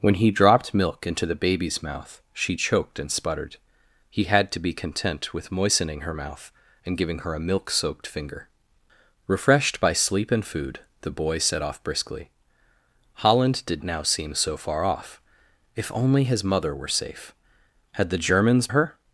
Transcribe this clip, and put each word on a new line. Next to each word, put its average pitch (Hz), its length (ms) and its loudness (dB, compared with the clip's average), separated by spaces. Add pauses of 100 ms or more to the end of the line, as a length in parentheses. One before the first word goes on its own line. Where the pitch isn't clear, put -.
When 101 140 6
he 107 160 4
dropped 101 420 6
milk 92 320 0
into 85 220 -2
the 82 80 -2
baby's 87 480 0
mouth 69 380 -10 (120)
she - 220 -2
choked - 420 0
and 71 140 -8
sputtered. 73 460 -6 (520)
He 104 140 -2
had 101 280 4
to - 80 -8
be 85 140 -4
content 80 580 -6
with - 200 -8
moistening 90 500 0
her 82 120 -6
mouth 73 380 -10 (360)
and 90 100 -4
giving 82 220 -2
her 82 160 -6
a 78 40 -6
milk 92 300 -2
soaked - 380 -4
finger. - 400 -10 (800)
Refreshed 135 520 4
by 85 140 4
sleep 98 380 0
and 110 120 0
food, 69 360 -6 (220)
the 78 100 -8
boy 78 260 -2
set 80 240 0
off 73 220 -6
briskly. - 460 -8 (880)
Holland 127 520 4
did 78 160 -4
now 85 180 -4
seem 78 320 -4
so 87 240 -2
far 78 260 -4
off. - 380 -4 (540)
If - 180 -6
only 131 300 2
his 120 200 0
mother 90 320 0
were 67 120 -10
safe! - 480 -6 (580)
Had 92 160 -2
the 90 80 -2
Germans 110 520 4
her? 151 260 0 (180)